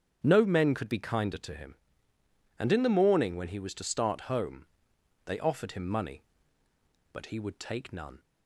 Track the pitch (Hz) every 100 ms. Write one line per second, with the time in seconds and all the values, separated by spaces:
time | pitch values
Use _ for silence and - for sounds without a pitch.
0 | _ _ 143 196 220 165 151 131 110 107
1 | - 113 104 - - 73 67 - _ _
2 | _ _ _ _ _ _ 120 214 254 185
3 | 196 185 104 87 87 101 95 - - -
4 | 113 71 - 127 82 65 - _ _ _
5 | _ _ - 95 160 139 117 98 90 110
6 | 82 67 _ _ _ _ _ _ _ _
7 | _ - - 110 104 - - 117 - 90
8 | 73 65 _ _